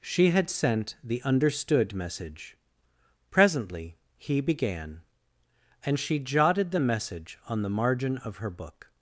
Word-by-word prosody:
She 180 Hz, 0 st, +4 dB
had 185 Hz, -1 st, +3 dB
sent 110 Hz, -10 st, 0 dB
the 120 Hz, 0 st, -4 dB
"Understood" 135 Hz, -3 st, +2 dB
message. 85 Hz, -4 st, -9 dB, 0.7 s
Presently 95 Hz, -, +3 dB, 0.2 s
he 140 Hz, -, -1 dB
began 85 Hz, -, -3 dB, 0.8 s
and 140 Hz, 0 st, 0 dB
she 150 Hz, +2 st, -1 dB
jotted 155 Hz, +8 st, +3 dB
the 185 Hz, -, +1 dB
message 110 Hz, -, -3 dB
on 115 Hz, -2 st, -2 dB
the 100 Hz, -, -3 dB
margin 130 Hz, +5 st, 0 dB
of 115 Hz, -5 st, -10 dB
her 110 Hz, +1 st, -5 dB
book. 85 Hz, -, -15 dB
125 Hz, 135 wpm, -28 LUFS, 100-145 Hz, 0.8 s, She